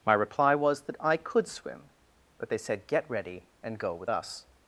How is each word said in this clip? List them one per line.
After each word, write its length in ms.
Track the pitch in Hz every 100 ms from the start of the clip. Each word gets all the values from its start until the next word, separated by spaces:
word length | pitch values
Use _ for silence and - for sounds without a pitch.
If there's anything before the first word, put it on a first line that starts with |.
My 80 | -
reply 420 | 107 104 - 143
was 260 | 147 143 143
that 120 | - -
I 180 | 156 160
could 300 | - 233 -
swim, 420 | - - - 143 _ _ _ _ _
but 120 | -
they 80 | 110
said, 300 | - 104 -
''get 160 | 147 -
ready 400 | 113 90 90 _ _
and 140 | 113 107
go 160 | 98
with 180 | 85 92
us." 380 | 104 - - - _